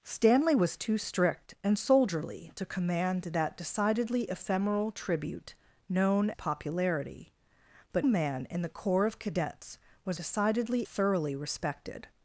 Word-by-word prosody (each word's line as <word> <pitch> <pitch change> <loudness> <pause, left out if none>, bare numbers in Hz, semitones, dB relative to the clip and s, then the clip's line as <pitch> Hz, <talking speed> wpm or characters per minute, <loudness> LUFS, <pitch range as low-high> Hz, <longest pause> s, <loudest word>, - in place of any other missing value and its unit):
Stanley 265 +8 +5
was 175 -10 +2
too 220 -2 0
strict 180 -4 0
and 205 +1 +3
soldierly 200 - +2
to 190 - -5
command 180 0 -1
that 165 -3 -1
decidedly 220 +7 0
ephemeral 205 +2 -1
tribute 165 -7 -5 0.3
known 195 +2 +3
"popularity," 160 -1 -3 0.6
but 285 - +1
man 150 - +1
in 175 - -3
the 170 - -2
corps 190 +3 +1
of 220 - -3
cadets 185 -8 -5 0.3
was 180 -3 -4
decidedly 220 +7 0
thoroughly 190 -10 0
respected. 145 +1 -6
190 Hz, 125 wpm, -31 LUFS, 170-215 Hz, 0.6 s, Stanley